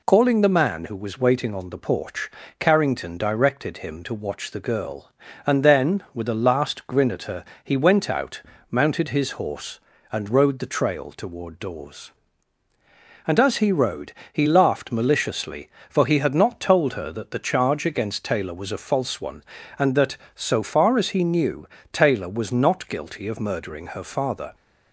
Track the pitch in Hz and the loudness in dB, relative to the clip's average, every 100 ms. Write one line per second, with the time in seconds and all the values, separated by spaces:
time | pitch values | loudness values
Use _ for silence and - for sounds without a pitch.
0 | - 196 247 226 202 180 131 82 85 98 | 6 6 6 4 4 4 2 -2 -8 -8
1 | 101 95 123 127 117 98 90 92 - 104 | -8 0 2 2 -2 -6 -8 -10 -2 -2
2 | - - - - - _ - 156 147 120 | -2 -10 -10 -12 -20 _ 2 4 2 0
3 | 95 87 104 107 135 135 95 82 87 80 | -6 -4 -2 2 0 0 -10 -8 -10 -10
4 | 92 110 104 95 - 104 123 110 80 69 | -10 -8 -6 -8 -10 -8 -4 -4 -4 -10
5 | _ _ - - - 139 143 139 135 196 | _ _ -20 -6 0 4 6 6 4 -2
6 | - - 113 110 120 131 147 - - 131 | -6 -6 -2 2 2 2 -2 -6 -2 2
7 | 131 90 - 90 - - - 139 160 202 | 2 -2 -8 -10 -10 -20 -4 2 4 4
8 | - 78 67 - - - _ 120 151 - | 2 -4 -4 -12 -18 -20 _ 0 0 0
9 | 156 143 135 - 85 71 - - _ _ | -2 -2 -2 -4 -6 -6 -12 -16 _ _
10 | _ 110 101 127 143 131 120 - 120 85 | _ -6 2 4 4 0 -6 -2 -2 -2
11 | 69 - 92 87 85 82 98 80 71 - | -10 -12 -10 -10 -12 -10 -10 -10 -14 -18
12 | - _ _ _ _ _ _ _ _ _ | -20 _ _ _ _ _ _ _ _ _
13 | - - - 156 262 - 214 170 113 76 | -20 -8 0 4 4 4 2 4 2 0
14 | 76 - - - 147 170 160 113 - 113 | -12 -18 -8 0 4 6 6 2 -4 -2
15 | 123 147 - - - 73 - - - - | 2 0 -2 -6 -8 -10 -14 -20 -2 0
16 | 139 147 139 143 233 - - 185 139 107 | 2 2 2 2 2 0 4 4 4 -4
17 | 76 92 - 98 - 131 127 147 170 151 | -8 -8 -8 -8 -2 0 2 0 -2 -2
18 | 107 - - 113 92 87 98 104 - 135 | -4 -4 -2 -2 -2 -8 -8 -8 -2 -2
19 | 127 - 67 73 - - - - 139 131 | -2 -8 -8 -10 -18 -20 -18 -2 2 2
20 | 131 - - - - 117 107 151 190 254 | 0 -2 -18 -12 -2 -2 2 2 4 2
21 | - 190 170 170 131 73 80 - _ - | 0 0 0 0 -2 -4 -16 -20 _ 2
22 | 151 117 90 107 104 123 143 180 - 87 | 4 4 -2 -4 -2 2 2 0 -6 -8
23 | 71 - 98 113 107 87 85 78 87 - | -8 -10 -8 -6 -6 -6 -8 -12 -12 -12
24 | 90 - 135 104 71 - _ _ _ | -8 -4 -4 -4 -10 -14 _ _ _